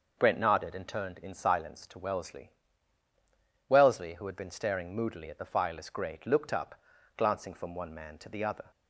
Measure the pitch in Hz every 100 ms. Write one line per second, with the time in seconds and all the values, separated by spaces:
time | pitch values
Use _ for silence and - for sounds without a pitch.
0 | _ _ 123 90 110 98 85 95 92 110
1 | 95 87 95 92 95 87 80 67 - 92
2 | 95 95 82 69 - _ _ _ _ _
3 | _ _ _ _ _ _ _ 135 139 110
4 | 85 85 98 92 92 - 107 95 87 104
5 | 117 87 78 76 95 101 90 80 - -
6 | 87 80 113 147 - 101 71 - _ _
7 | _ - 110 98 98 82 87 87 85 80
8 | 78 78 - 104 107 101 - _